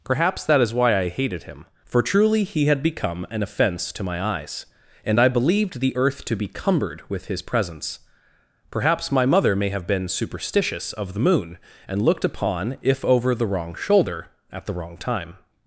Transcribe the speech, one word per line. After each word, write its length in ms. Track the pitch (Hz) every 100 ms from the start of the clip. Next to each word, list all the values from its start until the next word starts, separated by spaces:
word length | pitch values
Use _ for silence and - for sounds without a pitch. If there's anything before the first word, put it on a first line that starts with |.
Perhaps 420 | - 131 170 185
that 160 | - 143
is 120 | 113
why 240 | 117 123 101
I 120 | 90
hated 340 | 85 131 87
him, 220 | - 71 - _
for 160 | _ 123
truly 420 | 120 202 214 220
he 220 | 196 156
had 160 | 147 139
become 460 | 156 160 90 85 90
an 140 | 110
offense 480 | 101 - 113 90 -
to 100 | -
my 380 | 95 87 101 87
eyes, 260 | 76 - - _ _ -
and 160 | - 110
I 80 | 127
believed 520 | 120 135 202 202 127
the 160 | 131 127
earth 280 | 135 - -
to 100 | 101
be 120 | 104
cumbered 600 | - - 175 92 78 -
with 160 | 98 -
his 160 | 92
presence. 600 | - 120 87 80 - - _ _ _ _ _ _ _
Perhaps 420 | 113 127 165 -
my 140 | 135 127
mother 300 | 175 131 98
may 140 | 101
have 160 | 98 87
been 220 | 98 92
superstitious 840 | - 110 101 - 202 - 87 -
of 220 | - 95
the 60 | 95
moon 380 | 143 160 85 85 - - -
and 140 | 98
looked 220 | 120 180
upon 540 | - - 107 87 101 135
if 220 | 131 131
over 300 | - 127 123
the 120 | 117 110
wrong 280 | 95 85
shoulder 540 | 85 - 202 110 85 - _ _
at 140 | 95 -
the 80 |
wrong 240 | 90 82 85
time. 400 | - 113 85 85 _ _